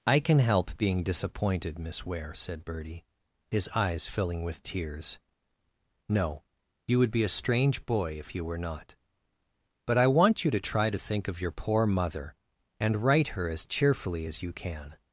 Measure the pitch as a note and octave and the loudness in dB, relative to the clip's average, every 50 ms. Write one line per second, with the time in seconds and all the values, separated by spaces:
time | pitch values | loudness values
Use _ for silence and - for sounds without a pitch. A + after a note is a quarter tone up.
0 | _ A2 C3 D3+ D3 - D#3 C#3+ B2+ A#2 G#2+ F#2 F#2 - - - G#2+ G2 F#2 F#2 | _ 4 2 4 4 6 6 6 6 6 4 4 2 0 -2 0 0 0 2 0
1 | E2+ F#2 F2+ - - F2+ - - G#2 G2+ F#2+ F2 E2+ E2+ D#2 E2+ D#2+ D#2+ - - | 0 0 0 0 -2 -4 -4 -2 0 0 0 0 -2 -4 -6 -6 -6 -6 -6 -6
2 | - F2+ F2+ E2 D#2 D2+ D2+ - - - F2 D#2 D#2 E2+ D#2+ D#2+ D#2 D#2+ E2 E2 | -6 -6 -6 -6 -6 -8 -8 -8 -6 -6 -8 -8 -8 -8 -8 -8 -8 -8 -10 -12
3 | _ _ _ _ _ _ _ _ _ _ A2 G#2 F#2 - - A2+ G2+ F#2 E2+ E2 | _ _ _ _ _ _ _ _ _ _ 0 0 0 0 0 0 0 0 0 -2
4 | - - - - F#2+ F2 E2+ E2 E2 E2+ E2 - _ - - F#2 E2 D#2 D2+ D#2 | -4 -4 -2 -2 -2 -2 -2 -4 -4 -6 -6 -8 _ -6 -6 -4 -6 -6 -8 -8
5 | D#2 - - - _ _ _ _ _ _ _ _ _ _ _ _ _ _ _ _ | -10 -10 -12 -12 _ _ _ _ _ _ _ _ _ _ _ _ _ _ _ _
6 | _ - G#2+ G#2 F2+ D#2+ D2 C#2+ _ _ _ _ _ _ _ _ _ - B2 B2 | _ 0 2 2 2 0 -4 -8 _ _ _ _ _ _ _ _ _ 0 2 4
7 | B2+ A2 A2+ A#2 A2 F#2+ - - - - A#2+ A#2+ C3+ C#3 C3 - - - A#2 G#2+ | 4 2 2 0 0 2 0 0 0 2 2 4 2 2 0 -2 -2 -2 0 0
8 | F2+ D#2+ D#2 D2+ D#2 - - F2+ E2 E2 E2+ E2+ E2+ E2+ D#2+ D2+ - - - _ | 0 -2 -6 -8 -10 -8 -6 -6 -4 -4 -4 -4 -4 -6 -6 -8 -12 -18 -20 _
9 | _ _ _ _ _ _ _ _ _ _ _ _ _ _ _ _ _ - A#2 A#2+ | _ _ _ _ _ _ _ _ _ _ _ _ _ _ _ _ _ 2 4 4
10 | B2+ C3+ C3+ D#3 F3+ A3 A3 - - D#3+ A#2+ G2+ - - - G#2+ G#2+ A2 G2 G2 | 6 6 6 6 6 4 4 2 0 0 0 0 -2 0 0 2 2 2 0 -2
11 | - - G#2+ G#2 - - F2+ E2+ F2+ E2+ - - - - A2 A2 A2+ G#2+ G2 F#2 | -4 -2 -4 -2 -2 -4 -4 -2 -4 -4 -4 -4 -2 0 2 4 4 4 4 2
12 | F2+ F2 - D2+ C#2+ D2+ - _ _ _ _ _ _ _ _ _ A2 A2 G#2+ G#2+ | 2 0 -2 -6 -10 -10 -16 _ _ _ _ _ _ _ _ _ -2 0 0 2
13 | A2 C3 C#3 D#3+ D3+ - - G2 F2 E2 E2 - - _ - - D3 C#3+ C3+ - | 2 4 4 4 2 0 -2 -4 -4 -4 -4 -6 -6 _ -2 2 2 2 2 2
14 | - F#2+ F2 E2 D#2+ E2 D#2+ - - F2+ E2+ - - F2+ E2 D2+ D2 D2 D#2 _ | -2 -4 -4 -4 -4 -6 -6 -6 -8 -8 -8 -6 -8 -8 -8 -8 -10 -14 -16 _
15 | _ _ | _ _